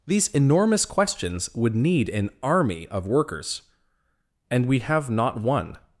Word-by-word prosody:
These 200 +2 +3
enormous 175 +10 +4
questions 95 - -2
would 115 -1 -1
need 140 +2 +2
an 105 -1 -3
army 130 - 0
of 95 -2 -6
workers; 140 +9 -2 0.9
and 125 0 +1
we 130 +1 +2
have 155 +1 -1
not 115 +1 -1
one. 130 +6 -2
130 Hz, 140 wpm, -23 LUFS, 110-165 Hz, 0.9 s, enormous